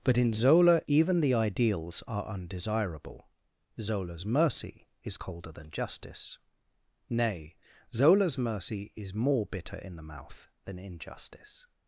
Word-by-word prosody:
But 130 -3 +3
in 120 -2 +3
Zola 165 +9 +7
even 160 +4 +3
the 140 -4 +2
ideals 105 -6 0
are 105 -2 -4
undesirable; 95 -2 -3 0.5
Zola's 95 -5 -3
mercy 145 +8 +1 0.2
is - - 0
colder 85 -1 -6
than 80 -1 -15
justice - - -3 0.7
nay, 105 -10 -2 0.4
Zola's 160 - +5
mercy 105 -4 -3
is 100 -3 -9
more 120 0 +1
bitter 95 -4 -8
in 95 -3 -12
the 80 - -13
mouth 75 -4 -14 0.2
than 95 -2 -9
injustice. 100 - -8
110 Hz, 125 wpm, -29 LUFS, 90-130 Hz, 0.7 s, Zola